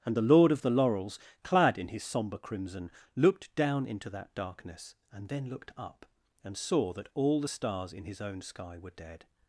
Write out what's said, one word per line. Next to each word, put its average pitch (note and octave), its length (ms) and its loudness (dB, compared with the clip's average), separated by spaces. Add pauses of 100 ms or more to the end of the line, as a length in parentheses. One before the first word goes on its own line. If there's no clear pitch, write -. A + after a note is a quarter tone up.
And A2+ 120 0
the A2+ 40 2
lord D#3 300 10
of C#3+ 100 0
the B2 100 2
laurels, A2+ 480 2 (240)
clad E3+ 340 4
in F2 120 -6
his A2 140 -8
sombre G#2 360 -4
crimson, F#2+ 500 -8 (260)
looked E3+ 400 2
down C#3+ 300 0
into A2 240 -8
that G2 240 -10
darkness, F2+ 640 -10 (160)
and G2+ 180 -12
then C#3 200 -6
looked - 280 -12
up, - 300 -14 (360)
and G2+ 140 -10
saw B2 360 -2
that G2 200 -12
all D3 260 0
the C#3+ 100 -4
stars F#2+ 440 -6
in F#2+ 140 -14
his G#2 160 -12
own G2 200 -8
sky F2 360 -14
were F2+ 160 -16
dead. E2 320 -16 (220)